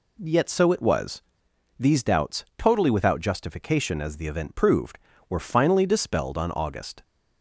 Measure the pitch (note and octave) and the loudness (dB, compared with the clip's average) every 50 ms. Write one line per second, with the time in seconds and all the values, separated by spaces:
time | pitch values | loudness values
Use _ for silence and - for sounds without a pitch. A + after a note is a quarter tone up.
0 | _ _ _ - G3 D#3+ D#3+ E3+ D#3 - - - F3+ E3+ F3+ - A#2 G#2+ D#2 G#1+ | _ _ _ -12 -4 0 2 2 2 0 2 4 4 4 4 2 2 2 2 2
1 | G1+ G1+ - - _ _ _ _ _ _ _ _ _ _ _ - A#2+ C#3 D#3 C3+ | -2 -8 -12 -16 _ _ _ _ _ _ _ _ _ _ _ 0 2 2 2 4
2 | - - F#2+ D#2+ D2 - - - - _ _ - - - A#3+ G#3 F#3 C#3 A2 G2+ | 2 2 2 2 0 -2 -6 -12 -12 _ _ 0 2 2 2 4 2 2 2 4
3 | F#2 G2 E2 D2+ E2+ G2+ F#2 - - F2 - F2 - - D#3 D3+ - - F2 D2+ | 2 2 0 0 -2 -4 -6 -4 -8 -12 -12 -12 -6 -2 -2 -2 -2 -2 -4 -4
4 | D2 D2+ D2 D2+ E2 D2+ D2 E2 D#2 - - - - G#3 C#3+ D#2+ A#1+ - - - | -4 -6 -8 -6 -8 -6 -6 -6 -8 -8 -2 0 2 2 2 2 0 -6 -16 -20
5 | _ _ _ _ _ _ F#2 E2 - - - A#2+ C3+ E3 F#3+ F#3+ F#3+ F3+ G#3+ G#3+ | _ _ _ _ _ _ -6 -6 -6 0 2 2 4 4 4 2 2 2 0 -2
6 | - - - E2+ C2+ C2 C#2+ D#2+ D#2+ - - - D#2 D2+ C2+ A1 G1+ - - - | -2 -4 -4 -4 -4 -4 -6 -4 -4 -4 -4 -4 -6 -6 -8 -12 -14 -14 -18 -20
7 | _ _ _ _ _ _ _ _ | _ _ _ _ _ _ _ _